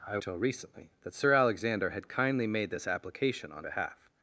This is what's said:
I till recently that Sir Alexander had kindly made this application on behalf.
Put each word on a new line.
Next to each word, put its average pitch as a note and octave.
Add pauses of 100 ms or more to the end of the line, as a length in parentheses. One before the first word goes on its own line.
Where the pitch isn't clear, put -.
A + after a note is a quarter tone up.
I G2+
till F#2+
recently - (120)
that -
Sir C#3+
Alexander A2
had G2+
kindly B2+
made G#2+
this -
application F#2
on D#2
behalf. - (140)